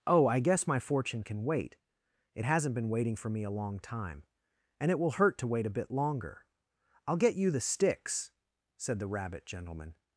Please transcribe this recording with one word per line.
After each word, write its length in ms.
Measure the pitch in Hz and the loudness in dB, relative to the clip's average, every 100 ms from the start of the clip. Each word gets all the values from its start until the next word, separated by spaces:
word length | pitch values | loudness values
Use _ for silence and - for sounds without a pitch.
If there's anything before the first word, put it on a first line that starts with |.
"Oh, 220 | - 170 131 | 6 6 6
I 120 | 131 | 4
guess 280 | 131 180 - | 4 2 2
my 120 | 131 | -2
fortune 440 | - 139 127 117 | 0 -2 -2 -6
can 200 | 101 104 | -6 -4
wait. 340 | 117 156 73 - _ _ _ _ _ | -2 -2 -4 -10 _ _ _ _ _
It 100 | - | -6
hasn't 320 | 117 160 147 120 | 0 0 0 -2
been 140 | 113 | 0
waiting 260 | 113 117 110 | 0 0 -2
for 140 | 113 | -4
me 140 | 110 | -4
a 80 | 101 | -4
long 280 | 104 104 98 | -4 -4 -6
time, 440 | - 117 95 73 - _ _ _ _ _ | -8 -8 -8 -10 -16 _ _ _ _ _
and 100 | 156 | 0
it 80 | 160 | 2
will 140 | 165 | 0
hurt 260 | 127 202 - | 4 4 4
to 80 | 120 | -2
wait 180 | 117 110 | 0 0
a 40 | |
bit 220 | 107 - | -2 -4
longer. 540 | 131 147 139 82 - _ _ _ _ _ _ - | -2 0 -2 -6 -14 _ _ _ _ _ _ -4
I'll 120 | 170 | 2
get 180 | 233 180 | 2 4
you 160 | 190 | 2
the 100 | 139 | 2
sticks," 720 | - - 190 - - - - _ _ _ _ _ | -2 2 2 2 -6 -8 -8 _ _ _ _ _
said 240 | - 107 | -4 -2
the 60 | 98 | -2
rabbit 380 | 101 95 82 | -2 -4 -8
gentleman. 540 | - 92 85 80 78 80 _ | -12 -12 -10 -10 -10 -16 _